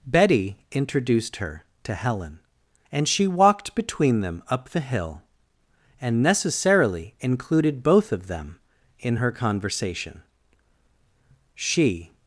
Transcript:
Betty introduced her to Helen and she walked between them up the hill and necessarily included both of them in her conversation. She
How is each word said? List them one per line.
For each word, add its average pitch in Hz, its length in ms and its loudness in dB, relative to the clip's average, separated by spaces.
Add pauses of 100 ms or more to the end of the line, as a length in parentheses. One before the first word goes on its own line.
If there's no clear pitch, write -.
Betty 127 520 2 (140)
introduced 127 680 0
her 78 260 -10 (200)
to 110 100 -8
Helen 92 460 -6 (520)
and 147 160 -2
she 196 200 2
walked 196 480 4
between 139 460 2
them 87 280 -4
up 127 200 -4
the 170 120 -2
hill 101 400 -6 (800)
and 117 200 0
necessarily 151 960 2
included 135 640 0
both 190 280 4
of 95 160 -6
them 80 280 -10 (440)
in 120 180 -2
her 120 160 -2
conversation. 98 920 -6 (1300)
She 92 580 0 (140)